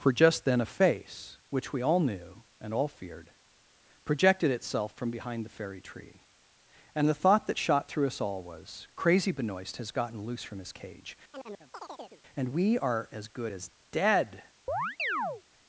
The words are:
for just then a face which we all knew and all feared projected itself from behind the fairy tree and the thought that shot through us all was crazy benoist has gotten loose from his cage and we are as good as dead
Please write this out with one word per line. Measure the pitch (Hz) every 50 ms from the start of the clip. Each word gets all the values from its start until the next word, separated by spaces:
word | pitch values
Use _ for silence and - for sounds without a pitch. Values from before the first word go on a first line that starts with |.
for | - 139
just | 123 - 160 165 160 - -
then | 135 127 120
a | 117
face | - - - 190 170 113 92 - - - - - - - - _ _
which | 139 131 - - -
we | 127 123
all | 139 170 185
knew | 165 127 101 90 85 87 95 104 - _ _ _
and | 117 107 110
all | 120 139
feared | 143 - - 95 87 82 80 - - - _ _ _ _ _ _ _ _ _ _ _ - _ _
projected | - 151 135 185 190 185 - 175 143
itself | 127 - - - - 117 104 107 -
from | - 127 117
behind | 117 113 - 123 117 117 110
the | 107 -
fairy | - 107 98 98 95
tree | - - - - - - - - - _ _ _ _ _ _ _ _ _ - - - - _
and | 151 147
the | 151 156
thought | - - 185 202 214 -
that | - - -
shot | - - 151 143 -
through | - - 156 143
us | 135 - -
all | 117 101 98 95
was | 87 87 82 82 85 - - - - - _
crazy | - - 175 175 196 185 202
benoist | 165 - 120 107 98 92 95 - -
has | - 117 107
gotten | - 135 117 117 113 107 101
loose | 117 123 117
from | - - 104
his | 98 92 -
cage | - - - 95 95 - - - - _ - - - 269 254 226 202 _ 156 127 - - - - 302 - 240 190 214 - _ - -
and | 147 131
we | 123 131 165 190 208 233 -
are | 143 127 117 113 110 -
as | - 110 104 107
good | _ - 117 110
as | 101 92 - - _ _ _ _
dead | - 151 180 214 214 185 135 107 95 95 - - _ _ _ - 622 807 1077 1077 - - - 1077 1077 1077 906 698 539 415 _ _ _ _ _